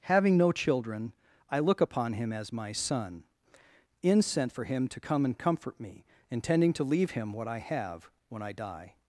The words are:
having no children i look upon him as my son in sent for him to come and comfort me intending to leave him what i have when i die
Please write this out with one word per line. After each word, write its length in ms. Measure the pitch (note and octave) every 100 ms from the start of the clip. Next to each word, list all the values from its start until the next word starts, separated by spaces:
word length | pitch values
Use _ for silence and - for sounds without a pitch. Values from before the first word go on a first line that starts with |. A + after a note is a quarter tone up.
having 360 | - F#3+ G3 F3+
no 140 | F3
children 600 | E3+ - C3 A2+ G#2+ A2+ - _ _ _
i 100 | C#3
look 220 | D3+ F#3+
upon 320 | E3 C3+ A#2
him 200 | G#2+ A2+
as 180 | A2 G#2
my 200 | A#2 G#2
son 520 | G#2 - C3 G2 F2 - _ _ - _ _ _ _
in 200 | F3+ G#3
sent 300 | G3+ D#3+ B2
for 120 | -
him 240 | A2 C3 B2+
to 100 | -
come 260 | - D3
and 140 | C#3 A#2
comfort 420 | F3 E3 - -
me 260 | G#2+ F#2+ _ _ _
intending 440 | A#2+ - E3 E3+
to 100 | D#3+
leave 280 | C3+ D#3 F#3
him 200 | - G#2+
what 160 | G#2 A2+
i 100 | A2+
have 520 | - D3 G2 E2 - _ _
when 140 | A2+
i 100 | G#2
die 420 | G2+ G#2 E2 G2 _